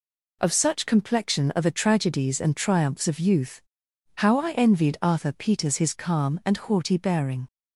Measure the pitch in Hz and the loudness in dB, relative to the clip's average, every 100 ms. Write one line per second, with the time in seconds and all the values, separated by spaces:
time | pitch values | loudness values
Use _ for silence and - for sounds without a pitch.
0 | _ _ _ _ 180 - 302 - - 220 | _ _ _ _ -2 0 0 -2 2 2
1 | - 240 - - 143 - 165 - 214 214 | 2 -4 -2 -2 0 0 -2 0 2 2
2 | 180 143 135 131 - 147 - 180 147 135 | 2 -2 -2 0 -2 0 0 2 2 0
3 | - 151 180 180 127 - _ _ _ _ | -4 0 2 2 0 -10 _ _ _ _
4 | _ - 208 254 330 302 240 180 151 - | _ 0 2 2 0 2 4 4 2 2
5 | 175 165 147 - - 208 151 - 160 - | 0 0 -2 -4 -2 -2 -2 -2 -2 -4
6 | 170 165 139 160 - 202 - 202 - 180 | -4 -2 -2 -2 -2 -4 0 -2 0 -2
7 | 196 170 139 127 131 _ _ | 0 -2 -2 -6 -10 _ _